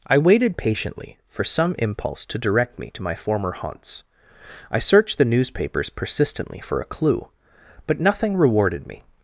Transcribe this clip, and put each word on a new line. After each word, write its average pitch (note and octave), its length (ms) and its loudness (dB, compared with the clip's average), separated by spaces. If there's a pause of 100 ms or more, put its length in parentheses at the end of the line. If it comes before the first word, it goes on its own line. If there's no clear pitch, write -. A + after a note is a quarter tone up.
I C3+ 100 4
waited G3 400 4
patiently - 600 -6 (120)
for - 140 -6
some E3+ 360 0
impulse G2+ 480 -4
to - 100 -8
direct A#2 420 0
me - 120 -10
to - 120 -12
my E2+ 120 -4
former G2+ 360 -2
haunts. - 520 -12 (680)
I A2+ 100 -2
searched - 400 4
the C#3 60 4
newspapers A#2 640 0
persistently - 720 -4
for - 200 -4
a - 60 -6
clue; - 420 -2 (580)
but D3+ 140 -2
nothing G3+ 360 0
rewarded G#2 520 2
me. - 160 -16 (200)